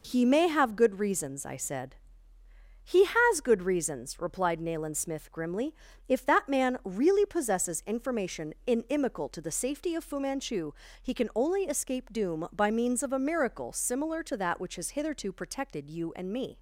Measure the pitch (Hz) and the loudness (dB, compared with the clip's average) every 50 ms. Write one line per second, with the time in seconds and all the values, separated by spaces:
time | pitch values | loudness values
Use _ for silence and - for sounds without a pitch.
0 | - - - 247 247 247 269 311 349 349 294 311 277 233 208 190 233 226 196 185 | -10 0 2 4 6 6 6 6 6 4 4 4 2 2 6 4 4 4 4 0
1 | 208 202 196 - 156 135 135 139 - 139 135 131 - - 147 131 127 135 - - | -2 0 0 -2 -4 -6 -8 -8 -8 -10 -8 -8 -6 -4 -4 -6 -6 -8 -14 -20
2 | - - - - - - - - - - - - - - - - - - - 359 | -20 -20 -20 -20 -20 -20 -20 -20 -20 -20 -20 -20 -20 -20 -20 -20 -10 4 6 6
3 | 392 - - 466 480 480 427 311 - 254 226 185 175 185 185 175 156 - 147 123 | 6 6 6 6 6 6 4 2 4 4 2 4 4 0 0 2 0 -2 -4 -6
4 | 113 - - - 170 170 - 190 185 170 170 160 165 165 165 156 156 156 151 - | -8 -10 -8 -6 -6 -6 -2 0 0 0 0 0 -2 -4 -4 -4 -4 -4 -4 -6
5 | - 170 160 151 - - - 165 165 170 175 208 254 320 - - - - - - | -4 -4 -6 -8 -10 -12 -8 -6 -6 -4 -4 -4 -4 -6 -6 -12 -20 -20 -20 -20
6 | - - 254 240 - - 311 403 - - 277 262 262 254 254 247 - 196 180 196 | -2 0 0 0 4 4 4 4 4 2 2 2 2 2 0 -2 -6 -6 -2 2
7 | 269 359 403 403 415 403 - 339 277 214 190 180 - - 165 - - 190 214 240 | 4 4 6 4 2 2 0 -2 0 0 0 0 0 -2 -4 -6 -4 -4 -4 -4
8 | - 269 254 220 190 175 - - 160 151 - - - 247 240 233 - - 285 294 | -2 -2 -2 -2 -2 -4 -6 -8 -8 -8 -10 -8 0 0 0 0 2 0 0 0
9 | 269 226 - - 147 135 - 170 151 165 - - - 254 294 - - 359 320 330 | 0 0 -2 -4 -6 -6 -6 -8 -8 -6 -4 -2 -2 -2 -4 -2 -4 -4 -4 -4
10 | - - 285 277 277 269 277 277 - - 247 185 160 147 - - - - - - | -6 -6 -6 -4 -2 -2 -4 -4 -4 -4 -4 -2 -4 -4 -8 -12 -20 -20 -20 -10
11 | - - 254 - 240 214 - 214 262 330 370 392 392 277 294 - - - 262 254 | -8 -6 -2 -2 -2 0 2 0 2 2 2 0 0 0 -2 -4 -2 -4 -4 -6
12 | 254 - 202 226 208 180 165 156 170 - - 175 208 208 220 233 240 247 247 240 | -6 -6 -4 -2 -2 -2 -2 -4 -6 -6 0 0 0 2 2 0 0 0 0 -2
13 | 285 254 262 269 262 294 339 330 277 220 - - 123 120 - - - - 247 269 | -2 -2 -2 -2 0 0 0 0 0 -2 -2 -6 -10 -8 -6 -4 -4 -2 -2 -2
14 | 302 320 320 320 320 - 285 202 190 175 165 - 185 175 - 180 165 - - 277 | -4 -4 -4 -6 -4 -6 -4 -2 -2 -2 -2 -4 -6 -8 -8 -8 -8 -6 -4 -4
15 | 294 320 294 - - 196 175 - 185 - - - 269 - - 151 143 147 156 170 | -4 -4 -6 -4 -6 -8 -6 -6 -10 -8 -6 -8 -8 -6 -8 -10 -10 -8 -6 -6
16 | 165 165 - - 185 185 208 262 247 - - - | -6 -6 -6 -8 -8 -6 -4 -4 -6 -6 -8 -14